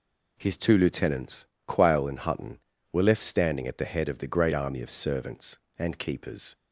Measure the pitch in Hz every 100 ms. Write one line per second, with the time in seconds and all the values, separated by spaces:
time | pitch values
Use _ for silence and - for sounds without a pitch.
0 | _ _ _ _ 101 - - 104 90 -
1 | 82 67 64 - - _ - - 87 76
2 | 69 67 82 - 52 57 _ _ _ 85
3 | 101 110 - - 85 69 65 - 69 82
4 | 73 65 69 85 82 76 69 65 60 -
5 | 76 67 62 55 - - _ - 85 80
6 | - 65 58 57 - - _